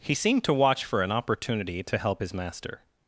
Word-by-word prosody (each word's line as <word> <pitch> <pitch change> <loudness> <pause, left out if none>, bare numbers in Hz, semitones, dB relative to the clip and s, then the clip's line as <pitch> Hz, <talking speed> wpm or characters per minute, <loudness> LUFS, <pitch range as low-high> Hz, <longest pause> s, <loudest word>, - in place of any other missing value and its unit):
He 145 - +1
seemed 220 - +3
to 155 - +4
watch 135 -1 +4
for 95 - 0
an 90 - -2
opportunity 110 -5 -2
to - - -1
help 100 0 -2
his 95 -1 -5
master. 90 -2 -8
110 Hz, 215 wpm, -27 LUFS, 95-135 Hz, -, to